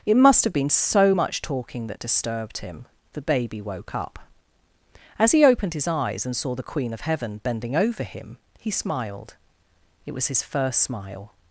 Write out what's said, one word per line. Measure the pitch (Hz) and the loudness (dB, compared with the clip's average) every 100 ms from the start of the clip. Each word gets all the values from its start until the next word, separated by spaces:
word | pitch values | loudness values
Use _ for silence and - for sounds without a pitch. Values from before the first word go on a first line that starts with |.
It | - 240 | 4 6
must | 269 262 | 8 6
have | 208 | 2
been | 147 139 | 0 2
so | - - 208 196 | 4 4 6 6
much | 190 156 - | 4 0 -4
talking | - 131 123 123 113 | -4 -6 -4 -8 -8
that | - | -8
disturbed | 117 - 120 113 110 - | -2 -2 0 -6 -6 -10
him; | 98 85 123 _ _ | -10 -12 -16 _ _
the | - | -8
baby | 135 135 117 107 | -2 0 0 -6
woke | 101 92 - | -8 -8 -8
up. | 120 82 - - _ _ _ _ _ _ - - - | -8 -8 -12 -20 _ _ _ _ _ _ -20 -20 2
As | 226 | 4
he | 311 | 8
opened | 285 254 185 | 6 6 -2
his | 156 170 | -2 -2
eyes | 160 117 - | 0 -2 -4
and | 127 123 | -4 -2
saw | 131 | -2
the | 123 | -4
Queen | - 156 120 | -4 -4 -4
of | 113 | -4
Heaven | 160 160 110 104 | -4 -4 -4 -6
bending | 123 117 117 | -4 -4 -2
over | 143 226 220 | 0 0 -2
him, | 131 104 - 123 _ _ | -8 -10 -14 -18 _ _
he | 226 | -6
smiled. | - 196 143 110 101 107 - _ _ _ _ _ _ - | -6 -4 -4 -6 -8 -14 -20 _ _ _ _ _ _ -10
It | |
was | 127 - | -4 -2
his | 135 | -2
first | - 143 131 - | -4 -2 0 0
smile. | - 110 98 98 104 _ _ | -2 -4 -8 -12 -14 _ _